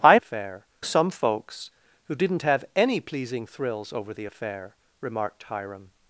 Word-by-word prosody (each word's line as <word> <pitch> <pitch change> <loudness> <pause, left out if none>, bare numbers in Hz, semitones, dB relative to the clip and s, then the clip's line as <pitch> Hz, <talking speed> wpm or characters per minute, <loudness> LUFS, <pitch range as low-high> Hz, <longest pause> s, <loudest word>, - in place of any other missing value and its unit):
"I 215 - +14
affair 100 - +1 0.2
some 165 +2 +4
folks 110 -10 -2 0.4
who 155 - -3
didn't 185 -2 +2
have 140 -2 +4
any 215 0 +5
pleasing 125 -6 -5
thrills 110 -4 -5
over 110 +1 -6
the 105 - -9
affair," 100 -1 -8 0.2
remarked 110 -3 -4
Hiram. 100 -2 -8
110 Hz, 150 wpm, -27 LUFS, 105-155 Hz, 0.4 s, I